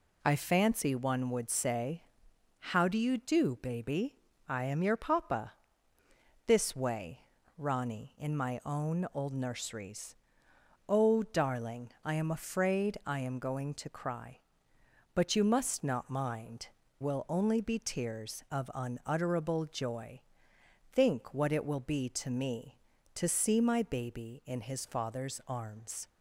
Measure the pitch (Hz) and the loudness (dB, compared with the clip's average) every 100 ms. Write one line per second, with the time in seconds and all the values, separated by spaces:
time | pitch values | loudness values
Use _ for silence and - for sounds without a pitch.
0 | _ _ 151 143 - 180 214 226 147 127 | _ _ 2 2 4 4 4 2 0 2
1 | 131 127 127 123 117 - 131 120 123 170 | 2 0 0 -2 -2 0 2 0 -2 -6
2 | _ _ - _ _ _ - 185 180 220 | _ _ -20 _ _ _ 2 4 4 4
3 | 240 254 - 320 220 120 131 117 113 151 | 2 0 2 4 4 0 -4 -4 -2 -2
4 | 269 _ _ _ - 131 127 143 190 226 | -2 _ _ _ -4 -2 0 2 2 0
5 | - 330 - 117 110 _ _ _ _ _ | 0 0 0 -4 -4 _ _ _ _ _
6 | _ _ _ _ - 226 - 135 127 110 | _ _ _ _ 4 4 4 -2 -2 -2
7 | 87 127 _ _ _ - 143 131 123 110 | -8 -14 _ _ _ -6 -2 0 -2 -6
8 | 131 - 147 151 127 123 143 147 151 170 | -10 -8 -4 -2 -2 -4 -4 -4 -2 -2
9 | 185 143 139 135 127 120 - 113 98 107 | -2 -4 -4 -2 -4 -4 -8 -8 -10 -12
10 | - - _ _ _ _ _ _ - 208 | -14 -18 _ _ _ _ _ _ 2 6
11 | 220 220 214 170 139 123 117 120 120 - | 6 4 2 2 2 0 -4 -8 -12 -10
12 | 147 156 160 160 - - 185 196 202 202 | -2 0 0 -2 -4 0 2 2 0 -2
13 | - 139 127 127 131 135 143 147 143 - | -4 -4 -2 -4 -4 -4 -4 -6 -12 -8
14 | 139 120 117 131 _ _ _ _ _ _ | -6 -6 -12 -20 _ _ _ _ _ _
15 | _ - 175 214 208 240 254 - 147 123 | _ 0 2 4 4 4 2 -2 0 -2
16 | - 135 131 113 113 117 - _ _ _ | -2 -2 -2 -4 -10 -14 -16 _ _ _
17 | 143 139 - 170 214 226 214 226 - - | -2 -2 0 2 2 2 0 -2 -2 -4
18 | 117 113 110 - - 143 131 131 127 120 | -4 -4 -10 -12 -6 -4 -4 -4 -4 -4
19 | - 160 175 170 156 160 156 - 127 117 | -2 0 2 2 2 0 -2 -2 -2 -4
20 | 113 135 _ _ _ _ _ _ - - | -8 -16 _ _ _ _ _ _ -2 4
21 | 262 127 - 135 147 151 143 143 127 147 | 4 4 -4 0 2 2 0 -4 -2 -2
22 | 123 - 135 123 135 113 139 _ _ _ | -2 -4 -4 -2 -2 -4 -8 _ _ _
23 | _ - 175 - - 220 240 233 226 131 | _ -2 0 2 4 4 4 2 0 -4
24 | 120 117 113 127 - 127 107 131 - 127 | -4 -8 -10 -12 -6 -6 -4 -8 -4 -4
25 | 113 123 135 - - 123 110 107 113 - | -4 -4 -6 -8 -6 -6 -6 -12 -12 -12
26 | - _ | -12 _